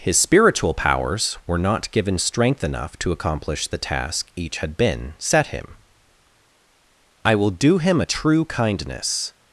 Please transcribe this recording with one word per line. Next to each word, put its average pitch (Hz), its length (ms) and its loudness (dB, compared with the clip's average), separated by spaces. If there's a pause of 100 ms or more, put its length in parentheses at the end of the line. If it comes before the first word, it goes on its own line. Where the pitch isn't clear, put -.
His 180 160 0
spiritual 175 560 4
powers 67 720 0
were 87 140 0
not 98 320 -2
given 98 260 0
strength 120 460 0
enough 73 340 -6
to - 140 -2
accomplish 78 560 -4
the - 100 -6
task - 580 -4
each 85 220 -6
had 78 180 -6
been 73 440 0
set - 340 0
him. - 240 -12 (1500)
I 110 120 4
will 104 160 4
do 139 260 4
him 170 240 2
a 92 60 0
true 156 400 0
kindness! - 880 -4 (200)